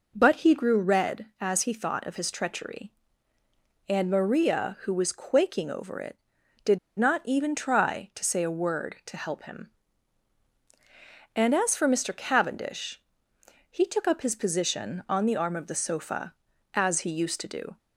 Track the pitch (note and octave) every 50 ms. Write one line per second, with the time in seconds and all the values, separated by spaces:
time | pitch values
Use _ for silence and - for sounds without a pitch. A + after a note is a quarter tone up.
0 | _ _ _ G#3 A#3 C4+ D#4 - - E4 D4+ - A#3+ A#3+ A#3 G#3 F#3 F3+ G3 F#3+
1 | - - - - - - _ _ G3 F#3 F#3+ F#3 - B3 A3 A3+ - D#3+ - -
2 | - D3+ - - F3 - - - F#3 E3+ - - - - - - - G#3 _ _
3 | _ _ _ _ _ _ _ _ _ _ _ _ _ _ _ _ _ - G3 G3
4 | F#3+ F#3 F#3+ G3 F#3+ G3 B3 D#4 E4 B3 D#3+ - - - G3 - - - - F3+
5 | F3+ - - - - - - C#4 F#4 F#4 - - D#3+ D3 - - - F#3+ - -
6 | - - - _ _ _ _ _ _ _ _ _ _ - G3+ F3+ _ _ _ G3+
7 | A#3 C4 D#4+ - - A#3 C4 C#4 C#4+ D4+ D4+ - - C4+ B3+ A3 F#3 - E2 -
8 | F#3+ _ _ - - - - F#3 E3+ E3 E3 E3 F3 E3+ E3 D3+ - - - -
9 | _ - - - - E3 D3 - - - - - - - _ _ _ _ _ _
10 | _ _ _ _ _ _ _ _ _ _ _ _ _ _ _ _ _ _ - -
11 | - - - - - _ _ A3 A3+ A#3 C4+ E4+ A4+ A#4 - - E4 C#4 B3+ B3
12 | - - - - - - C#4 B3 G3+ - - - - - - - - - - _
13 | _ _ _ _ _ _ _ _ _ - _ _ _ _ _ - F#4 F4 - G#4
14 | - F4+ D#4 D#4+ - B3 - - - F#3 E3 F3+ F3 - - - G#2+ G#2+ E3+ F3+
15 | - - F3+ F#3+ G#3 A#3 A3+ - E3+ E3+ F3 E3+ D3+ - D#3 - - - E3+ D#3
16 | - - - - - E3+ _ _ _ _ _ _ _ _ - G#3 F#3+ F#3 F3+ -
17 | - F3+ D#3 D#3+ E3+ E3+ - - - - - - - - F3+ _ _ _ _